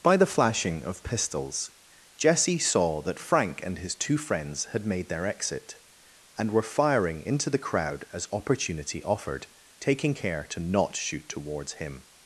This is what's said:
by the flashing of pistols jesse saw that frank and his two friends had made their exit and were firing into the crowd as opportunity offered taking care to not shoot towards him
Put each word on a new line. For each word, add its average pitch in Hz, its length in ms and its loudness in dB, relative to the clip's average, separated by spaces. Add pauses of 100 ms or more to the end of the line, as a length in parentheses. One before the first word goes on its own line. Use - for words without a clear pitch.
by 185 140 8
the 185 80 10
flashing 110 580 2
of - 200 -6
pistols - 680 -4 (460)
jesse 160 420 4
saw 82 420 2
that 85 180 -4
frank 113 460 2
and 90 140 -4
his 90 160 -6
two - 220 0
friends 76 480 -4
had 107 200 -4
made 92 240 -2
their 85 160 -2
exit - 560 -6 (560)
and 110 140 0
were 110 100 4
firing 107 640 2
into 143 260 0
the 143 80 0
crowd 78 560 -2
as 90 180 -6
opportunity 87 720 -2
offered 80 440 -4 (320)
taking 143 360 0
care 85 360 -4
to - 100 -8
not 87 360 2
shoot - 340 -6
towards 73 440 -8
him 69 340 -10 (180)